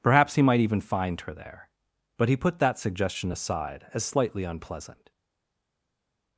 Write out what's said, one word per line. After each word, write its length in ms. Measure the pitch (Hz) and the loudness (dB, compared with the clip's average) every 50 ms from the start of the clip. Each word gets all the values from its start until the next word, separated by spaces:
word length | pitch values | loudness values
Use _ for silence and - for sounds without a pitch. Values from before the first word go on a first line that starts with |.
Perhaps 340 | - 123 127 143 147 - - | 4 6 6 6 4 4 4
he 60 | 151 | 4
might 180 | 139 135 123 120 | 4 6 6 4
even 220 | 117 107 107 98 | 4 2 0 -2
find 400 | - - 104 95 92 92 85 82 | -2 -2 -2 -2 -2 -2 -4 -6
her 120 | - - | -8 -12
there; 400 | 78 - - - - - - _ _ _ _ _ _ _ _ _ _ - | -12 -12 -14 -16 -18 -18 -20 _ _ _ _ _ _ _ _ _ _ -2
but 100 | 117 113 | 2 2
he 80 | 135 | 2
put 220 | 127 - 175 165 - | 2 0 -2 0 2
that 200 | 143 131 - - | 0 0 0 -2
suggestion 540 | - 110 90 92 98 92 - - - 92 | -6 -6 -2 0 -2 -2 -2 -4 -4 -4
aside 560 | 85 - - - 92 80 76 69 69 - - - | -4 -4 -4 -4 -4 -4 -4 -6 -10 -12 -18 -8
as 120 | - 127 - | -6 -6 -6
slightly 400 | - - 143 127 107 - 101 92 | -2 0 0 0 0 -2 -6 -6
unpleasant. 680 | 87 85 80 - - 85 78 - - - _ _ _ _ _ _ _ _ _ _ _ _ _ _ _ _ _ _ _ _ _ _ _ _ _ _ _ _ | -6 -6 -8 -10 -12 -12 -12 -12 -16 -20 _ _ _ _ _ _ _ _ _ _ _ _ _ _ _ _ _ _ _ _ _ _ _ _ _ _ _ _